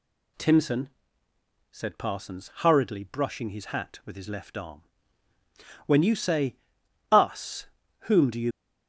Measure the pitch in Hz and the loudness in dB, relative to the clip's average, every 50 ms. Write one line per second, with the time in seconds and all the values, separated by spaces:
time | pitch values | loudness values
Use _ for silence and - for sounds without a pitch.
0 | _ _ _ _ _ _ _ - - 156 156 160 151 - 120 123 139 - _ _ | _ _ _ _ _ _ _ -4 2 4 4 4 4 2 -4 -4 -6 -8 _ _
1 | _ _ _ _ _ _ _ _ _ _ _ _ _ _ _ - - 107 - - | _ _ _ _ _ _ _ _ _ _ _ _ _ _ _ -10 -10 -8 -8 -6
2 | - 110 98 98 - - 95 92 - - _ - - 170 160 143 123 - 107 98 | -6 -6 -6 -6 -8 -10 -12 -12 -12 -16 _ 0 2 4 4 4 2 0 -6 -10
3 | 101 - - 135 143 123 - - 120 107 98 107 - - - 127 98 _ - - | -10 -10 -4 -4 -4 -4 -4 -8 -8 -8 -8 -10 -10 -8 -8 -8 -8 _ -16 -18
4 | _ - 90 98 92 104 104 98 - - - 104 90 82 76 78 82 _ _ _ | _ -14 -12 -12 -10 -10 -10 -10 -10 -10 -10 -10 -10 -10 -14 -18 _ _ _ _
5 | _ _ _ _ _ _ _ _ _ _ _ - - - - - _ - 147 143 | _ _ _ _ _ _ _ _ _ _ _ -20 -20 -20 -20 -18 _ 2 2 4
6 | 165 214 233 - - - 165 151 143 127 - _ _ _ _ _ _ _ _ _ | 4 2 0 0 0 -2 0 0 0 -2 -4 _ _ _ _ _ _ _ _ _
7 | _ _ 214 208 147 98 - - - - - - - - _ _ _ _ _ _ | _ _ 6 6 6 4 -2 -14 -14 -14 -14 -14 -16 -18 _ _ _ _ _ _
8 | - - 220 185 147 123 107 117 117 117 - _ _ _ _ _ _ | -2 2 4 4 4 4 0 -4 -6 -6 -8 _ _ _ _ _ _